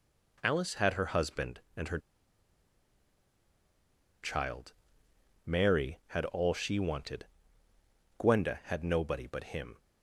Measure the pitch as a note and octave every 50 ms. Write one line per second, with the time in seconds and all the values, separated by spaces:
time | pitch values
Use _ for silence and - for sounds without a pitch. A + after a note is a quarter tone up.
0 | _ _ _ _ _ _ _ _ - A2 C#3+ F3 F3+ - - - G#2 G2 F2+ F#2
1 | F#2 - - F2+ D#2 - - - C2+ B1 A#1+ - _ _ _ - E2 - E2+ E2
2 | _ _ _ _ _ _ _ _ _ _ _ _ _ _ _ _ _ _ _ _
3 | _ _ _ _ _ _ _ _ _ _ _ _ _ _ _ _ _ _ _ _
4 | _ _ _ _ - - - D2+ C2+ C2 A#1+ B1+ C2 - _ _ _ _ _ _
5 | _ _ _ _ _ _ _ _ _ - E2 F2 G2 G2+ F#2 D#2 C2+ C2+ E2+ -
6 | _ _ - E2+ E2 - - F2 F2 F2 E2+ - - - G2+ G2+ G2 E2 D2+ C#2
7 | - - - - - - _ _ _ _ _ _ _ _ _ _ _ _ _ _
8 | _ _ _ _ - A2 A2+ G#2+ E2+ D#2 - - - - F2+ E2 D#2+ E2+ E2+ E2
9 | E2 D2 D2 C2+ B1+ B1 - B1+ - - - D#2+ B1+ A#1+ G#1+ - _ _ _ _